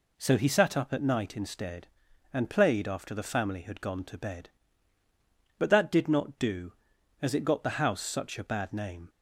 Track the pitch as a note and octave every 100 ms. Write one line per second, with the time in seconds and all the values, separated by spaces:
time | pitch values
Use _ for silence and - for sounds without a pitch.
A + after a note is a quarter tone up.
0 | _ _ - B2 G#2+ - F#3+ C#3+ A#2+ B2
1 | C3+ A#2+ G2+ G#2+ G2 - F#2 F2 - _
2 | _ - _ C3+ A#2+ - G3 G#2+ G2 F#2+
3 | - G#2+ - B2+ G#2 F#2 F2+ G2+ G#2 F#2
4 | F#2 - A2 F2 - _ _ _ _ _
5 | _ _ _ _ _ _ E3+ G#3 F3+ E3
6 | D#3+ D3 C#3+ - A#2 F#2 F2 _ _ _
7 | _ _ C3+ D3 D#3 D#3 B2+ - D3 G2
8 | - - - - G2 A2 F#2+ G#2 G#2 F2
9 | E2+ _